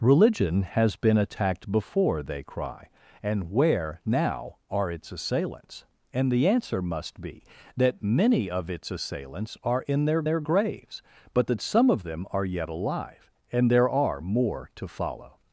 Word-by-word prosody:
Religion 135 Hz, -, +6 dB
has 110 Hz, +3 st, +1 dB
been 110 Hz, -1 st, +4 dB
attacked 100 Hz, -1 st, -1 dB
before, 110 Hz, -, +1 dB
they 70 Hz, 0 st, -7 dB
cry, -, -, -9 dB, 0.3 s
and 105 Hz, -4 st, -3 dB
where 95 Hz, -, +2 dB
now -, -, -1 dB
are 100 Hz, -2 st, -1 dB
its 85 Hz, -2 st, -9 dB
assailants? -, -, -4 dB, 0.3 s
And 130 Hz, +1 st, +1 dB
the 125 Hz, +6 st, +4 dB
answer 220 Hz, -, +1 dB
must 85 Hz, -3 st, -6 dB
be, -, -, -11 dB, 0.3 s
that 125 Hz, 0 st, +2 dB
many 115 Hz, -, +3 dB
of 90 Hz, -1 st, -3 dB
its 90 Hz, -3 st, -7 dB
assailants 70 Hz, +11 st, -7 dB
are 125 Hz, +2 st, 0 dB
in 145 Hz, +1 st, +1 dB
their 155 Hz, +1 st, +2 dB
their 160 Hz, +1 st, +1 dB
graves, 190 Hz, +8 st, -1 dB, 0.3 s
but 125 Hz, -2 st, +3 dB
that 125 Hz, -3 st, -1 dB
some 240 Hz, +4 st, +4 dB
of 105 Hz, -, +3 dB
them 85 Hz, +2 st, -7 dB
are 100 Hz, 0 st, 0 dB
yet 90 Hz, -3 st, -3 dB
alive, 80 Hz, -, -5 dB, 0.2 s
and 120 Hz, 0 st, +4 dB
there 125 Hz, +1 st, +6 dB
are 140 Hz, +2 st, 0 dB
more 110 Hz, +6 st, -1 dB
to -, -, -9 dB
follow. -, -, -7 dB
110 Hz, 160 wpm, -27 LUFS, 90-135 Hz, 0.3 s, Religion